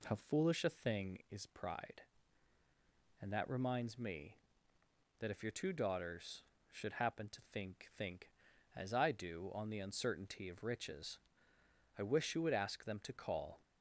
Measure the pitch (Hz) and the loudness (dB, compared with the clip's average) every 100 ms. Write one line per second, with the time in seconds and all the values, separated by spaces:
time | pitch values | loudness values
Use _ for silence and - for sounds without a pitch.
0 | - 107 - 151 165 165 165 - 127 107 | 0 -2 4 6 6 6 2 2 2 2
1 | 95 92 - 104 - - 87 82 - - | 0 -6 -8 -8 -8 -6 -4 -4 -6 -14
2 | - - _ _ _ _ _ _ _ _ | -18 -20 _ _ _ _ _ _ _ _
3 | _ - 98 104 - 127 127 123 117 113 | _ -10 -2 0 2 2 2 2 0 -2
4 | 117 80 80 - _ _ _ _ _ _ | -2 -2 -8 -16 _ _ _ _ _ _
5 | _ _ 110 101 110 - 190 165 107 92 | _ _ -4 -2 -4 0 -2 2 2 2
6 | 87 85 - - - _ _ - 107 - | -2 -6 -8 -12 -14 _ _ -6 -4 2
7 | 120 - 104 - - 107 95 90 - - | 0 0 -10 -10 -6 -4 -4 -8 -16 -4
8 | 101 90 - _ - - _ - 95 120 | -4 -4 -14 _ -20 -20 _ -8 0 4
9 | 156 110 90 82 92 104 107 107 98 - | 4 4 -4 -4 -4 -4 -2 -2 -2 0
10 | 123 85 98 - 95 87 110 117 - 73 | 0 0 -4 -6 -8 -4 -4 -2 -4 -6
11 | - - _ _ - _ - _ _ - | -8 -10 _ _ -20 _ -20 _ _ -4
12 | 101 151 - 165 165 113 101 - - 107 | 4 4 4 2 4 4 2 -2 -4 -4
13 | - - - 82 73 - _ _ | -4 -6 0 0 0 -10 _ _